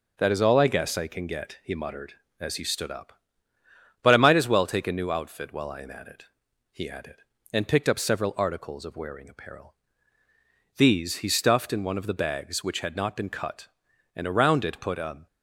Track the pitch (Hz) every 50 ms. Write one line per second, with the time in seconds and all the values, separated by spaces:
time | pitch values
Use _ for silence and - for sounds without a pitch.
0 | _ _ _ - 101 98 101 95 110 110 120 139 143 131 107 85 80 - - 90
1 | 82 82 - 92 90 82 82 76 - - - - _ - 90 80 78 73 71 71
2 | 71 71 - _ _ _ _ _ 85 78 - - 85 - - - 85 71 69 -
3 | - _ _ _ _ _ _ _ _ _ _ _ _ _ - - _ _ _ _
4 | - 123 123 117 127 143 160 165 127 120 117 98 92 - - 98 - 95 90 90
5 | 90 90 82 82 78 76 - - 73 - - 76 73 71 69 69 69 65 67 -
6 | - - - - - _ _ _ _ _ _ _ _ _ _ - 87 71 65 67
7 | - - - _ _ _ _ _ _ _ - 110 104 - - 143 - 139 110 -
8 | - - 113 98 107 101 - - 101 90 82 85 - - 73 71 78 80 76 -
9 | 80 76 71 67 69 - - - - - 71 69 69 76 _ _ _ _ _ _
10 | _ _ _ _ _ _ _ _ _ _ _ _ _ _ _ - 139 135 104 87
11 | 85 92 - - - 101 - - - 120 117 127 - - 120 107 98 92 95 101
12 | 95 104 95 - 87 78 71 69 71 - 87 - - 95 - - - 85 78 92
13 | 98 107 - - 101 98 - - - 78 - - - _ _ _ _ _ _ _
14 | _ _ _ 90 87 90 92 110 131 151 160 139 95 82 - - - 101 90 82
15 | 82 80 73 71 82 _ _ _